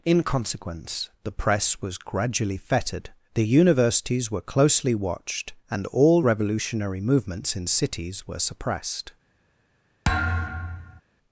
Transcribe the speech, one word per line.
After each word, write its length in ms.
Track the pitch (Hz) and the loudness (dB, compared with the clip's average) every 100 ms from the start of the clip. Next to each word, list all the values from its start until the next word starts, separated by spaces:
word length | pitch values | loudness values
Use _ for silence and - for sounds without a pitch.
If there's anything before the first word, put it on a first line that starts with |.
In 200 | 170 170 | 4 2
consequence, 880 | 160 131 110 - - 82 - - - _ | 2 0 0 -2 -6 -10 -8 -8 -8 _
the 80 | 107 | -10
Press 480 | - - 104 - - | -2 0 2 2 0
was 200 | 101 87 | -6 -8
gradually 580 | - 98 120 113 104 95 | -6 -2 -2 -2 -4 -4
fettered, 540 | - 123 - 87 - - _ | -2 -2 0 -6 -12 -20 _
the 100 | - | -2
universities 840 | 110 135 180 131 120 - - 127 113 | 4 6 6 6 4 2 0 -4 -2
were 100 | 98 | -6
closely 540 | - - 147 - 135 | -2 4 4 4 2
watched, 580 | 110 98 85 - - - - _ | 0 -2 -6 -8 -10 -10 -16 _
and 160 | 110 95 | -6 -4
all 360 | 120 151 170 | 4 6 6
revolutionary 800 | 135 107 104 110 - 113 101 95 | 4 2 0 -2 -4 -4 -4 -4
movements 560 | 107 139 - 87 131 98 | 0 0 0 -4 -4 -2
in 100 | 87 | 0
cities 600 | - 143 - 85 95 - | 0 0 -4 -6 -6 -6
were 120 | 85 | -2
suppressed. 720 | - - 127 92 - - - _ _ _ _ _ _ _ _ _ - - - 87 - - - - - - _ _ _ | -2 0 -6 -4 -6 -8 -10 _ _ _ _ _ _ _ _ _ -2 0 -2 -4 -6 -10 -12 -14 -18 -20 _ _ _